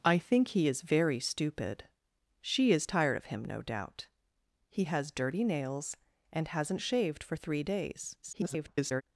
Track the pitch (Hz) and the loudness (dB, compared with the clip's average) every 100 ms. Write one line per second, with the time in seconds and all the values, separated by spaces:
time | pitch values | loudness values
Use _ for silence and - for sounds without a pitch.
0 | 170 175 - 247 254 196 151 127 - 151 | 4 4 4 4 4 4 2 0 2 4
1 | 165 123 - - 151 - 101 104 - _ | 4 2 -4 -2 -2 -2 -6 -8 -14 _
2 | _ _ _ _ - - 262 160 - 180 | _ _ _ _ -4 2 6 4 4 2
3 | 151 113 - 104 117 107 113 107 95 - | 2 0 -4 -8 -6 -8 -6 -6 -6 -12
4 | - _ _ _ _ _ _ - 170 160 | -20 _ _ _ _ _ _ -4 0 0
5 | 147 - 131 170 233 151 131 139 147 - | -2 -2 -2 0 0 0 -2 -6 -8 -12
6 | _ _ _ 160 160 170 151 185 - 247 | _ _ _ -6 -4 -2 -2 -2 0 0
7 | 185 147 - 156 - 147 147 196 143 - | 0 -4 -8 -8 -4 -4 -2 -4 -4 -8
8 | - - - - 190 160 147 - 143 131 | -12 -14 -16 -6 -4 -4 -2 -2 0 -4
9 | - | -4